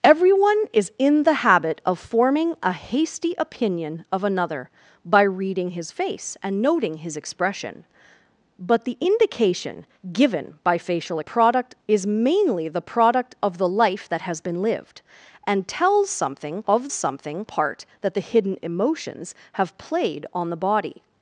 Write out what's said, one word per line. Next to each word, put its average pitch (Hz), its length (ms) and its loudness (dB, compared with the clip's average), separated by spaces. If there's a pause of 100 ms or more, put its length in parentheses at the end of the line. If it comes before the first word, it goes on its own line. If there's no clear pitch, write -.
Everyone 392 680 6
is 202 240 2
in 294 260 4
the 294 220 2
habit 165 400 4
of 180 140 0
forming 285 640 2
a 185 80 0
hasty 302 680 -4
opinion 170 760 -4
of 190 120 -2
another 175 460 -2 (360)
by 202 160 4
reading 190 500 0
his 170 200 -8
face - 500 -6
and 196 180 -2
noting 240 380 0
his 156 180 -10
expression. 160 680 -6 (760)
But 226 280 0
the 247 140 -6
indication 240 840 0 (260)
given 185 520 0
by 175 160 2
facial 170 400 -4
product 233 560 2 (140)
is 202 180 2
mainly 226 640 2
the 170 100 -4
product 240 640 2
of 180 140 -2
the 185 100 2
life 190 400 0
that 165 140 -4
has 170 180 -6
been 175 220 -4
lived, - 400 -4 (440)
and 196 220 0
tells 403 420 2
something 151 600 -6
of 247 220 2
something 151 540 -6
part - 420 -4 (140)
that 190 120 -2
the 202 60 -2
hidden 196 420 0
emotions 190 720 -4 (200)
have 190 260 -2
played 226 540 -4
on 170 180 -4
the 165 120 -6
body. 196 380 -2 (200)